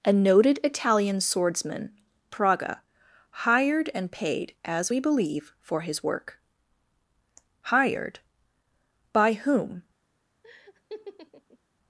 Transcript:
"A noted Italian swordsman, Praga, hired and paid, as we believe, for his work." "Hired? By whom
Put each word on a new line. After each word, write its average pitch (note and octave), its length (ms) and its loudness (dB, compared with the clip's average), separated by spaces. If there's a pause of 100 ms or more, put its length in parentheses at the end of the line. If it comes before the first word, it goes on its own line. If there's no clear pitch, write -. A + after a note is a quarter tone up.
"A G3+ 80 4
noted G3+ 520 6
Italian G#3 580 0
swordsman, - 720 -4 (380)
Praga, - 500 0 (500)
hired C#4 640 0
and F#3 160 -6
paid, - 540 -6
as E3+ 300 -4
we B3 80 0
believe, G#3+ 600 -2
for D#3+ 220 -4
his D3+ 200 -6
work." - 380 -6 (1200)
"Hired? - 580 -2 (920)
By A3 220 2
whom G#3+ 500 -4 (2000)